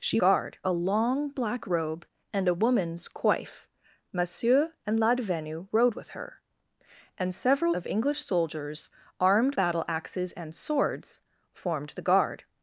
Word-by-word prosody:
She 485 - +2
guard - - +3
a 185 - +2
long 225 +11 +1
black 245 -4 -3
robe 165 -2 -2 0.3
and 195 -2 +1
a - - +4
woman's 175 -5 +1
coif; - - -1 0.4
Massieu 235 - +2 0.2
and 220 +1 +1
Ladvenu 185 -8 0
rode 235 +2 +4
with - - -11
her, - - -10 0.8
and 185 0 -1
several 280 - +3
of 180 - -2
English 290 +7 0
soldiers, 155 - -2 0.3
armed 215 +9 +4
battle 175 -5 +1
axes 175 +2 -3
and 160 -3 -9
swords, 285 - -1 0.3
formed 150 -5 -4
the - - -9
guard. - - +3
190 Hz, 140 wpm, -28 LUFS, 170-245 Hz, 0.8 s, a